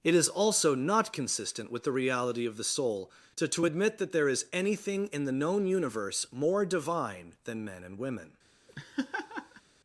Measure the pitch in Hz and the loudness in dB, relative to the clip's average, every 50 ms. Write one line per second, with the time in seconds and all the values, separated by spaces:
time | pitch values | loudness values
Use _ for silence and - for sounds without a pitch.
0 | - 165 170 170 156 - - 175 208 220 202 - - 156 139 127 131 165 208 220 | 4 6 6 6 6 4 2 2 2 4 4 4 4 4 4 4 2 2 4 2
1 | 214 - - 156 127 107 - - 104 - - - 107 107 117 120 - 151 127 131 | 2 0 -4 -4 -2 -2 -2 -4 -4 -6 -6 -8 -8 -6 -6 -2 -2 0 0 2
2 | 127 131 127 123 123 123 117 117 120 117 107 110 113 - - - 139 120 107 98 | 2 2 2 2 0 0 0 0 -2 -2 -2 -4 -4 -2 0 0 0 0 0 -2
3 | 92 - - - - - _ - 165 147 - 170 170 170 151 170 202 220 220 - | -6 -10 -16 -20 -20 -16 _ -2 -2 0 2 2 2 2 2 2 0 0 0 -2
4 | 196 - - 160 147 139 127 123 - - - 180 185 202 214 185 - 202 196 196 | -6 0 2 2 4 4 2 0 -2 -4 -2 0 0 0 0 0 -2 -4 -2 -2
5 | 202 202 - 147 143 135 131 135 147 165 190 208 196 185 185 190 160 127 110 110 | -4 -4 -2 -2 0 0 0 0 0 2 2 2 2 2 2 2 0 0 -2 -4
6 | 101 98 - - - - - 127 143 160 190 202 202 175 180 170 135 156 170 165 | -6 -4 -4 -6 -6 -6 -4 0 0 2 2 2 2 2 0 0 0 0 0 0
7 | 135 110 98 90 85 82 82 _ _ - 113 110 107 104 92 90 90 90 98 98 | -2 -4 -6 -10 -14 -18 -20 _ _ -8 -8 -6 -8 -8 -10 -12 -14 -14 -10 -6
8 | 123 135 123 95 82 80 - _ _ _ _ _ _ - - - - - - - | -6 -6 -6 -6 -8 -14 -20 _ _ _ _ _ _ -16 -16 -16 -16 -8 -8 -8
9 | 269 - - 453 - - 453 415 - - - - _ _ _ _ | -6 -4 -6 -8 -8 -8 -12 -12 -12 -12 -20 -20 _ _ _ _